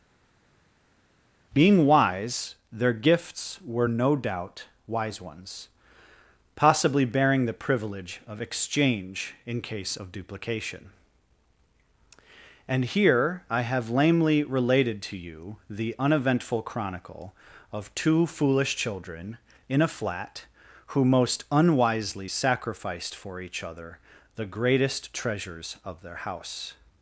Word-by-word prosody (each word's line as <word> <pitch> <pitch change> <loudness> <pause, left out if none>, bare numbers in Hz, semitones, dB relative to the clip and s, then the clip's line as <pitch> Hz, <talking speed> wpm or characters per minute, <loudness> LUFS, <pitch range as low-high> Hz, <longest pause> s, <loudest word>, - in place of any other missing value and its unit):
Being 165 +1 +7
wise, 120 -6 +3 0.2
their 125 +2 +1
gifts 165 +10 +1
were 120 0 0
no 125 +5 +2
doubt 95 -9 -7 0.2
wise 110 -2 -5
ones, 90 +2 -14 0.9
possibly 150 -3 +5
bearing 135 +1 +3
the 115 - -3
privilege 105 -8 -4
of 105 0 -12
exchange 115 -7 -1
in 120 0 -5
case 105 -5 -5
of 95 -3 -9
duplication. 105 +3 -8 1.8
And 130 -1 0
here 180 -1 +3
I 115 +1 +1
have 120 -1 -2
lamely 155 +2 +4
related 130 -5 +1
to 100 - -8
you 85 +4 -14
the 115 +2 -5
uneventful 130 -5 +1
chronicle 95 -6 -9 0.4
of 105 -1 -10
two 160 +1 +3
foolish 135 -3 +1
children 95 -1 -7 0.3
in 140 +4 +3
a 165 - +3
flat - - -7 0.4
who 135 -2 +2
most 125 -2 +3
unwisely 115 - +2
sacrificed - - -2
for 95 -2 -12
each 90 -1 -8
other 85 0 -13 0.4
the 110 - -5
greatest 125 +7 0
treasures 95 -8 -6
of - - -13
their - - -12
house. - - -8
120 Hz, 110 wpm, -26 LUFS, 100-135 Hz, 1.8 s, Being